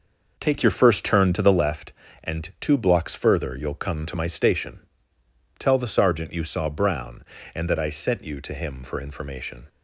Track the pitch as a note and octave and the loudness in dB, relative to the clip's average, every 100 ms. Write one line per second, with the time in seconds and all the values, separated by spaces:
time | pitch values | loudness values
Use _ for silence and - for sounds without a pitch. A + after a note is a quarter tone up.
0 | _ _ _ _ - C#3+ A#2 - B2 G#2 | _ _ _ _ -2 2 2 6 6 6
1 | - G#2 F#2+ E2+ G2 F#2 D2+ D2+ - - | 2 4 4 4 4 4 2 -2 -12 -20
2 | - - - D#2+ - _ - C#3 G2 F2 | -20 -12 -8 -6 -8 _ 0 2 4 2
3 | - - A2+ F#2 C#2+ C2 D2 C#2+ - D#2 | 2 0 2 2 0 -4 -6 -4 -4 -4
4 | D#2 F2 E2 - A#2 F2+ - - _ _ | -4 -4 -2 0 2 0 -4 -14 _ _
5 | _ _ _ _ _ _ C#3 C3 A#2+ - | _ _ _ _ _ _ 0 0 2 2
6 | G2 E2 D2+ E2+ D#2+ F2+ D#2 D#2 G2+ D2 | 2 0 -4 -2 -2 -2 -4 0 0 -2
7 | A#1 A1+ - - - - E2+ D#2+ D#2 - | -8 -14 -20 -20 -12 -6 -2 0 0 -2
8 | - A#2+ D#2+ C#2+ - C#2+ D#2 C2 C2 C2+ | -2 -4 -6 -8 -8 -6 -8 -8 -8 -8
9 | C#2 - C#2+ C2 - A#1+ B1 _ | -8 -10 -10 -8 -10 -12 -20 _